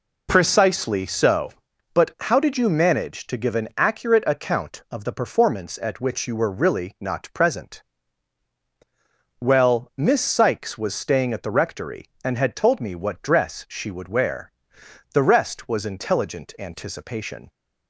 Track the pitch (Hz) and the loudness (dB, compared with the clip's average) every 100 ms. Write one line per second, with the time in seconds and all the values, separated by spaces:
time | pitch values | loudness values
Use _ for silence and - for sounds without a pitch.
0 | _ _ - 185 165 - 190 175 - 101 | _ _ 2 4 6 6 6 2 -2 -2
1 | 95 - 131 92 69 _ _ _ _ - | -2 2 4 4 -2 _ _ _ _ 2
2 | 165 _ - 240 294 254 233 156 175 127 | 2 _ 2 2 2 0 0 4 2 2
3 | 78 - - 120 120 110 110 - 180 220 | -2 -10 -8 -4 -2 -2 -4 -2 -2 -2
4 | 233 226 180 147 - 143 76 - _ 120 | 2 2 2 -4 -2 -4 -4 -14 _ -8
5 | 104 - 120 - 226 107 87 - 113 101 | -6 -6 -4 2 2 0 -8 -6 -6 -4
6 | 127 120 - 113 110 95 175 107 90 _ | -6 -4 -6 -2 -2 2 0 0 -4 _
7 | 98 82 - - 170 95 - - _ _ | -6 -6 -8 0 0 0 -12 -20 _ _
8 | _ _ _ _ _ _ _ _ _ _ | _ _ _ _ _ _ _ _ _ _
9 | _ _ _ _ 123 135 127 120 123 - | _ _ _ _ 2 4 4 2 -2 -2
10 | 160 277 - - 208 117 - - 107 - | 0 0 0 2 2 2 -8 -6 -4 -4
11 | - 135 127 110 110 113 165 - 78 55 | 0 0 0 -4 -2 0 0 -4 -10 -12
12 | - _ 131 120 135 - 226 254 113 87 | -16 _ -6 -2 -2 2 2 2 -4 -4
13 | 101 104 - 160 104 - - - 110 90 | -6 -6 2 2 2 -10 -14 -10 -8 -8
14 | 90 113 107 65 - _ _ _ - - | -4 -2 -2 -4 -12 _ _ _ -20 -20
15 | _ 143 139 220 - - - 110 104 95 | _ 2 4 4 2 -12 -6 -4 -4 -8
16 | - 175 95 82 71 - 92 85 101 - | -2 0 0 -6 -12 -12 -12 -10 -12 -12
17 | - 113 - 57 64 _ _ _ | -10 -10 -10 -14 -16 _ _ _